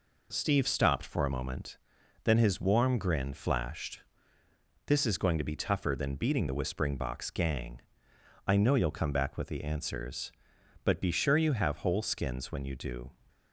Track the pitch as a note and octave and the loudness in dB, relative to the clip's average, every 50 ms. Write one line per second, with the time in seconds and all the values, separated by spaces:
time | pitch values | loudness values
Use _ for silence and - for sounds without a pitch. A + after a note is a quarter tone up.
0 | _ _ _ _ _ _ - - - - C#3+ C#3 B2 - - - A2 F2 C#2 - | _ _ _ _ _ _ -8 -4 2 4 4 4 4 2 0 2 4 4 4 2
1 | - - - E2+ D2 C#2 C2+ B1+ B1+ C2 B1+ B1 B1+ - - _ _ _ _ _ | -2 -4 0 0 0 2 0 -2 -2 -4 -6 -6 -8 -12 -16 _ _ _ _ _
2 | _ _ _ - _ A2 A2 A#2 A#2 G#2 F2+ - - F#2+ G2+ A#2 B2 C3 B2+ A2 | _ _ _ -4 _ 2 4 6 4 4 2 2 2 4 4 4 4 2 0 0
3 | F#2 F#2 D#2+ C#2+ C2 C2+ C#2 - - F2 C#2 A#1+ A#1 B1 D2 - - - - - | 2 0 0 2 0 -2 -4 -4 -2 0 0 0 0 -4 -8 -10 -10 -12 -12 -14
4 | _ _ _ _ _ _ _ _ _ _ _ _ _ _ _ _ _ - D3 C#3+ | _ _ _ _ _ _ _ _ _ _ _ _ _ _ _ _ _ 0 0 2
5 | - A#2 F#2+ - - F2+ E2 D#2 D2 - D#2 - - - G2+ - - - C#2 C2 | 2 -2 0 2 2 2 2 2 0 -2 -4 -6 -2 -2 -2 -2 0 -2 -2 0
6 | C#2+ C#2 C#2 C2+ - C3 D3+ C3 F2 C2+ C2 C#2 C2+ - - - D#2 C#2+ C#2 C2 | -2 -4 -2 -2 0 0 0 0 0 0 0 -2 -2 -4 -2 -2 -2 -2 0 -2
7 | B1+ A#1+ A#1+ - - - _ - E2+ D#2+ D2 B1 A#1 A#1 A#1 A#1 _ _ _ _ | -4 -6 -6 -8 -10 -8 _ 0 0 0 0 -2 -6 -8 -12 -14 _ _ _ _
8 | _ _ _ _ _ - - - _ - G2+ G2+ G2+ A#2+ C#3+ B2 F2+ D#2 - - | _ _ _ _ _ -20 -20 -6 _ 2 4 4 4 4 4 4 2 2 2 0
9 | E2 D2+ C2+ C#2 C2+ - - - C#2 - D2+ C#2 - D2+ D2+ D2 - - - A#1 | -2 0 2 0 0 0 -2 -6 -6 -4 -4 -6 -2 -2 -2 -2 -4 -4 -6 -6
10 | A#1 B1 - - - - _ _ _ _ _ _ _ _ _ - _ - F2+ - | -6 -6 -8 -8 -10 -12 _ _ _ _ _ _ _ _ _ -4 _ 0 0 2
11 | - F2+ E2 - - C#3+ C#3+ D#3+ D#3+ D#3 C#3 G2+ F#2 D2+ D2 - - G2 F2 G#2 | 0 0 0 0 2 2 2 4 2 2 2 2 0 0 -2 0 0 0 0 0
12 | G#2+ - - - D#2+ C2+ B1 C2 - - - C#2+ C2+ C2+ C2+ B1+ - C#2 B1 A#1+ | -2 -4 -4 -2 -2 -2 -2 -4 -6 -6 -6 -6 -4 -4 -6 -6 -6 -6 -6 -6
13 | B1 C2 - _ _ _ _ _ _ _ | -8 -10 -14 _ _ _ _ _ _ _